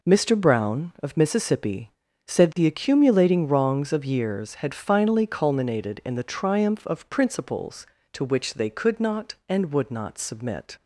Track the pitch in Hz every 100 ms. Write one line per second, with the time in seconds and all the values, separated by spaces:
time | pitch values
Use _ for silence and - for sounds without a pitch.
0 | - 202 - 220 165 120 104 117 170 -
1 | 143 - 156 - - 135 107 98 113 _
2 | _ _ - - 175 160 160 - - 285
3 | 285 196 180 180 147 139 135 139 143 156
4 | 139 131 113 101 107 - 147 - - 202
5 | 214 220 220 - 151 139 123 113 104 104
6 | - 123 - - 190 202 208 214 - 165
7 | - - 254 - 139 110 92 - - _
8 | _ - 131 131 - - 107 - 226 220
9 | 220 214 - - - 190 175 143 131 117
10 | 104 - - 113 120 80 - -